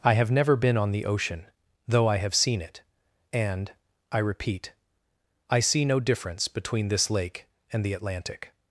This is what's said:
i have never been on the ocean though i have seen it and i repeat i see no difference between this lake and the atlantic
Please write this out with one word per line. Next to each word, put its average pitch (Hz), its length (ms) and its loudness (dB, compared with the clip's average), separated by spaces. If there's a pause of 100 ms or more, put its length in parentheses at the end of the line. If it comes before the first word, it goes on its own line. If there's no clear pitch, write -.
i 120 100 6
have 113 180 2
never 139 240 4
been 123 220 2
on 104 140 0
the 104 140 -2
ocean 98 400 -4 (420)
though 117 200 4
i 104 100 2
have 95 160 -2
seen 113 280 0
it - 200 -14 (500)
and 98 400 -2 (400)
i - 60 0
repeat 104 560 -4 (760)
i 123 100 2
see 143 260 2
no 135 140 2
difference 113 480 -2
between 107 400 -4
this 101 220 0
lake 92 380 -4 (240)
and 110 140 -2
the 101 80 -2
atlantic 92 580 -8 (180)